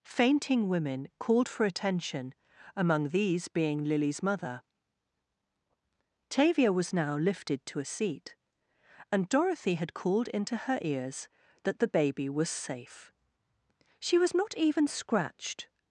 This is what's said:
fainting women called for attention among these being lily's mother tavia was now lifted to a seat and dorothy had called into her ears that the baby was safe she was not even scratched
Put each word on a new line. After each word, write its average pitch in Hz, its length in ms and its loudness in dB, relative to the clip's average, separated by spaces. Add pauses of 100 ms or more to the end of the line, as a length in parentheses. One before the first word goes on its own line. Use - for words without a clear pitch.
fainting 262 640 2
women 143 380 -2 (120)
called 233 280 4
for - 180 -2
attention 175 680 -4 (420)
among 156 340 2
these 180 380 0
being 151 360 -2
lily's 147 380 0
mother 175 400 -4 (1700)
tavia 277 420 4
was 180 220 0
now 147 240 0
lifted 160 500 0
to - 120 -6
a 139 60 -6
seat - 500 -6 (760)
and 196 180 0
dorothy 294 460 0
had 156 180 -6
called 202 360 0
into 208 260 -4
her 262 260 -4
ears 135 460 -4 (360)
that 190 160 -4
the 233 80 2
baby 143 420 0
was 151 200 0
safe - 600 -12 (920)
she - 160 2
was 349 160 4
not 381 240 -2
even 311 300 2
scratched - 840 -4 (220)